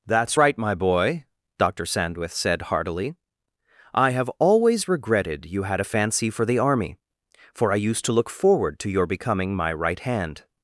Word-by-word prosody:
"That's 115 +6 +2
right, 145 -1 +6
my 105 -2 -1
boy," 95 - +1 0.3
Doctor - - 0
Sandwith 85 0 -3
said - - 0
heartily. 95 - -4 0.8
"I 135 0 +4
have 130 0 -1
always 220 +4 +5
regretted 110 - -1
you 100 +3 -5
had 100 0 -2
a - - +1
fancy 110 +2 0
for 115 +1 -1
the 120 +1 +1
army, 135 -2 +1 0.6
for - - 0
I 100 - +2
used 110 +2 -1
to 120 - +1
look 115 0 +2
forward 195 -1 +2
to 100 - -4
your 95 -2 +1
becoming 95 -1 -2
my 80 -3 -1
right 85 +3 -2
hand. 100 - -5
110 Hz, 175 wpm, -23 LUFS, 95-130 Hz, 0.8 s, right